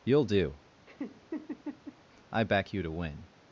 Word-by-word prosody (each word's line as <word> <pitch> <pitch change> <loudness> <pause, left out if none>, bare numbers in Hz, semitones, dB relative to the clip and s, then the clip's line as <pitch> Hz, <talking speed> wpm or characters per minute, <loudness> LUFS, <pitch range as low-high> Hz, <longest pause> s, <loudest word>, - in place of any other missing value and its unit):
"You'll 140 +5 +7
do! 100 -3 +3 1.7
I 115 0 +3
back 100 0 +2
you 95 - 0
to 80 -1 -5
win!" 80 -3 -6
100 Hz, 120 wpm, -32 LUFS, 85-110 Hz, 1.7 s, You'll